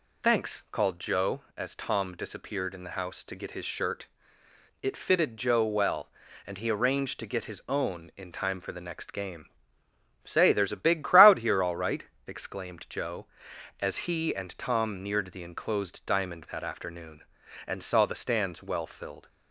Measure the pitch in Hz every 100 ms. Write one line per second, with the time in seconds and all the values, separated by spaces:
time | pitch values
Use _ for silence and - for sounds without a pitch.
0 | _ _ 233 214 - - _ - 101 87
1 | - 95 95 139 _ - 92 - - 104
2 | 92 87 98 101 - 101 92 92 90 95
3 | 92 - - 95 98 98 87 - 92 -
4 | - _ _ _ _ - _ _ 135 135
5 | - 180 143 110 123 120 110 104 98 78
6 | - - - - - 98 113 104 123 139
7 | 135 - 107 117 - 104 - 143 123 87
8 | 85 - 92 - 98 95 87 87 90 85
9 | - - 98 85 78 _ _ _ _ _
10 | _ _ - 156 180 104 98 101 165 170
11 | 143 180 208 160 113 98 90 87 92 151
12 | - _ - - - 98 92 87 - 98
13 | 85 90 - _ - - - - 98 -
14 | - 165 160 95 92 - - 117 110 95
15 | 98 104 92 95 87 85 - 104 95 -
16 | - 98 92 85 - 80 82 - 87 85
17 | 82 78 - _ - - - 95 - 117
18 | 101 - - 113 95 85 95 90 82 -
19 | 82 76 - _ _